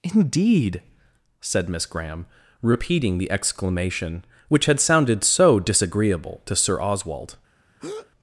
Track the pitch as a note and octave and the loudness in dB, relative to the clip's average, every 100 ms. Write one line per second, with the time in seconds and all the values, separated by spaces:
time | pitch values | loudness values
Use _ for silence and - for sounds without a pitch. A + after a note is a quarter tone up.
0 | F3 G#3+ D#3 D#3 G#3+ G3+ G#2 F2 _ _ | 0 2 2 2 2 2 2 -4 _ _
1 | _ _ _ _ - G2 F2 E2+ - E2+ | _ _ _ _ -4 -2 -2 -6 -6 -6
2 | D#2+ D#2+ E2+ _ _ _ A2+ A#2 - D#3 | -8 -10 -12 _ _ _ 0 0 0 0
3 | A2+ F2+ F#2+ G2 - - F#2+ F2+ F2+ - | 0 -2 -2 -2 -4 -4 -4 -2 -2 -4
4 | E2+ E2+ - _ _ D3 - C#3+ - D#3+ | -8 -8 -14 _ _ 0 2 0 2 4
5 | C3 G#2+ - - F3+ A2 F2+ G2 F#2 G2+ | 4 2 2 4 6 6 2 0 0 0
6 | G#2+ F2 C2+ - - - - F#2 F#2+ G2+ | 0 0 -6 -14 -4 -2 0 0 -2 -4
7 | E2 C#2+ - - _ _ _ _ - G#4+ | -6 -10 -12 -20 _ _ _ _ -14 -14
8 | - _ | -16 _